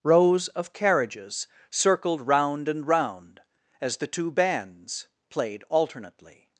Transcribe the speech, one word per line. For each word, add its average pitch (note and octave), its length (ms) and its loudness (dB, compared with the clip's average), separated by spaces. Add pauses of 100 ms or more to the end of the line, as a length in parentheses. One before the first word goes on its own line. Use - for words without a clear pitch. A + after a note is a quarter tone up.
Rows F3+ 460 6
of - 240 -8
carriages A#2 760 -2 (220)
circled E3+ 580 0
round C#3+ 420 0
and D3+ 180 -6
round, G#2+ 540 -2 (400)
as B2+ 160 -4
the D3 100 -6
two E3+ 240 -6
bands A2 760 -4 (220)
played A2 380 -6
alternately. A#2+ 800 -4 (100)